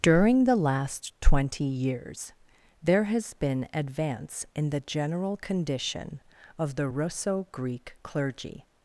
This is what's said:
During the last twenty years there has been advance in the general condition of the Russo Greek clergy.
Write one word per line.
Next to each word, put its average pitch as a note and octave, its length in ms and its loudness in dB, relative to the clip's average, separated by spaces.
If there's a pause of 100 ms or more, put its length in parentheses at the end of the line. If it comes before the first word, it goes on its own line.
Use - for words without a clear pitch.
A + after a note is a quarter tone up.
During G#3+ 420 6
the B3+ 100 4
last C#3 640 -2
twenty C#3 440 6
years C3 680 -4 (500)
there F#3 220 4
has G#3+ 300 -2
been C3 400 -2
advance D3 720 -6 (100)
in D3+ 140 0
the C#3+ 100 -2
general E3+ 560 -4
condition D#3 880 -6 (360)
of D3 180 -4
the C#3+ 120 -2
Russo E3+ 640 -4
Greek B2+ 520 -8
clergy. - 640 -6 (180)